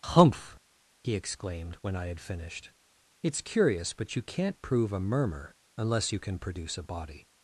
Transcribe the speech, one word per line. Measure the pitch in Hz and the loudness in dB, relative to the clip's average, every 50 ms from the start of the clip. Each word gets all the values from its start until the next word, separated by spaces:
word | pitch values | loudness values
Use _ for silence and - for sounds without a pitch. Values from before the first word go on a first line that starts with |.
| - | -6
"Humph!" | - - 160 180 143 - - - - - - _ _ _ _ _ _ _ _ - | 6 10 10 10 10 8 4 -10 -16 -20 -20 _ _ _ _ _ _ _ _ -4
he | 123 110 | -2 -2
exclaimed, | 92 - - - - - 92 87 82 85 85 90 - | -2 -2 -6 -10 -6 -6 -6 -6 -6 -8 -10 -10 -6
when | - 101 95 | -6 -4 -4
I | 92 87 | -4 -4
had | 87 85 82 | -6 -8 -8
finished. | - - 95 85 82 82 - - - - _ _ _ _ _ _ _ _ _ _ | -8 -8 -8 -8 -8 -10 -12 -14 -16 -16 _ _ _ _ _ _ _ _ _ _
"It's | - 165 - - | -4 -4 -4 -4
curious, | - - - 226 202 143 101 85 87 - - | -10 -2 2 4 4 4 4 2 -4 -8 -6
but | - 113 - - | -6 -8 -4 -4
you | 127 | -6
can't | 117 - - - 185 202 - _ | -6 -4 -4 -2 -2 -2 -4 _
prove | - - 131 120 117 101 | -4 0 2 2 2 2
a | 101 95 | 0 -2
murmur | 92 98 120 139 139 104 78 69 73 - - _ _ _ _ | 0 0 2 2 0 0 -2 -6 -10 -14 -18 _ _ _ _
unless | - 110 113 117 113 - - | -4 -2 0 0 0 0 -2
you | 110 98 | -4 -4
can | - 104 95 | -4 -4 -6
produce | 87 - 95 87 87 82 80 - | -4 -6 -6 -6 -6 -8 -8 -8
a | - | -10
body." | 80 - 82 85 82 73 71 - - _ _ _ | -10 -8 -8 -8 -8 -10 -14 -18 -20 _ _ _